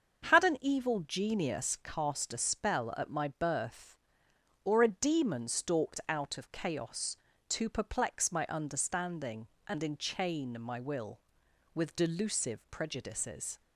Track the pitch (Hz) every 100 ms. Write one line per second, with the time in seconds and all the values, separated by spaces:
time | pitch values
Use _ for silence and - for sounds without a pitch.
0 | _ _ - 330 359 302 277 277 247 220
1 | 156 180 208 220 143 90 - - - -
2 | 147 139 - 117 - - 208 156 113 -
3 | - 151 147 - 170 143 113 - - -
4 | _ _ _ _ _ _ - 220 233 185
5 | 277 330 269 127 117 - - 165 151 -
6 | - 156 143 - - - 185 147 117 -
7 | - - _ _ _ - 226 - 208 -
8 | 233 - - 170 139 160 147 143 - 175
9 | 180 170 135 110 117 _ - 151 156 147
10 | - - 185 160 131 117 117 120 127 143
11 | 104 107 _ _ _ _ _ 160 160 -
12 | 165 165 214 - 131 107 _ - 156 131
13 | 104 110 123 76 - - _